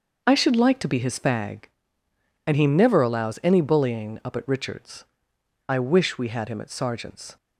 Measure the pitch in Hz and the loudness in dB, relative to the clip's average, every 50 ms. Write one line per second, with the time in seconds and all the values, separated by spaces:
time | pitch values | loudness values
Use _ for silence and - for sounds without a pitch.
0 | _ _ _ _ _ 247 269 277 - 311 247 233 233 262 262 - - 143 135 123 | _ _ _ _ _ 2 4 4 4 2 4 4 4 2 2 0 -2 -4 -2 -2
1 | 120 131 - - - 143 123 113 104 104 101 104 - _ _ _ _ _ _ _ | -2 -4 -6 -2 -2 -2 -2 -2 -4 -8 -10 -14 -18 _ _ _ _ _ _ _
2 | _ _ _ _ _ _ _ _ _ - 147 139 151 143 143 165 220 254 220 165 | _ _ _ _ _ _ _ _ _ -2 0 2 2 4 4 4 4 4 4 4
3 | 127 117 117 117 113 110 107 - - 175 190 185 156 123 156 151 139 123 117 113 | 2 2 0 -2 -4 -4 -6 -2 0 2 4 4 4 4 2 2 2 0 -2 -4
4 | 107 107 110 - _ 123 - - - - 135 131 - - - - _ - - - | -8 -10 -12 -10 _ -8 -8 -8 -2 -2 -4 -4 -4 -10 -12 -14 _ -20 -20 -20
5 | - _ _ _ _ _ _ _ _ _ _ _ _ - 135 131 123 127 160 185 | -20 _ _ _ _ _ _ _ _ _ _ _ _ -4 -2 -2 0 4 2 2
6 | 160 - - - 127 110 107 123 110 - 113 104 107 - - - 135 123 117 113 | 2 2 -4 -6 -6 -4 -4 -6 -6 -6 -8 -10 -10 -12 -8 -6 -4 -4 -4 -8
7 | - - - - - - - _ _ _ _ | -10 -16 -16 -18 -20 -20 -20 _ _ _ _